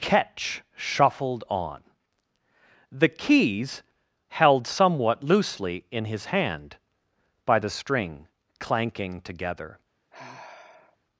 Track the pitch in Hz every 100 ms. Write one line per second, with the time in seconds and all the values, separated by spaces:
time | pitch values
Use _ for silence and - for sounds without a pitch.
0 | - 196 - - - - _ - - -
1 | 139 - 135 123 - 98 82 69 _ _
2 | _ _ _ _ _ _ _ _ _ 135
3 | 156 - - 294 156 98 135 - _ _
4 | _ _ _ - 151 135 120 - 190 156
5 | 113 113 139 202 - - 92 87 _ 117
6 | 107 107 - 196 139 78 73 - _ _
7 | _ _ _ _ - 113 101 - - 131
8 | 92 73 78 _ _ _ - 120 113 -
9 | 95 90 - 85 90 87 78 - _ _
10 | _ - - - - - - - _ _
11 | _